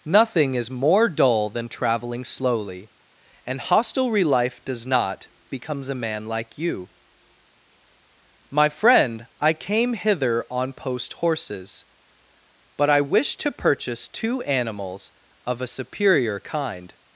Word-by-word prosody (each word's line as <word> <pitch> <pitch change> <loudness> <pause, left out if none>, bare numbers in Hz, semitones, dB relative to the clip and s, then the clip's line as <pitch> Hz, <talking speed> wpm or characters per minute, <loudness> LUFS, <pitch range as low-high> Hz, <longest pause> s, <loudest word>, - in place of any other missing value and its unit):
Nothing 170 - +4
is 120 0 -2
more 160 - +4
dull 115 - +3
than 120 +2 -6
traveling 120 +1 -2
slowly; 110 -7 -2 0.5
and 130 +1 -4
hostelry 230 -3 +2
life 125 -5 +1
does 125 -2 -4
not 125 -7 0 0.2
becomes 135 +1 -6
a 135 - -2
man 110 -3 -4
like 115 0 -6
you." 150 - -4 1.6
"My 150 +1 +4
friend, 150 - +4
I 155 +2 +4
came 220 +9 0
hither 145 - 0
on 130 +1 -3
post 125 -2 -4
horses; 105 - -3 0.9
but 145 +1 +3
I 145 -1 +6
wish 145 - +2
to 290 - 0
purchase 125 - 0
two 245 +3 -2
animals 105 - -3 0.3
of 125 0 -3
a 125 - -3
superior 130 - +1
kind. 95 - -6
130 Hz, 125 wpm, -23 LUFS, 115-155 Hz, 1.6 s, I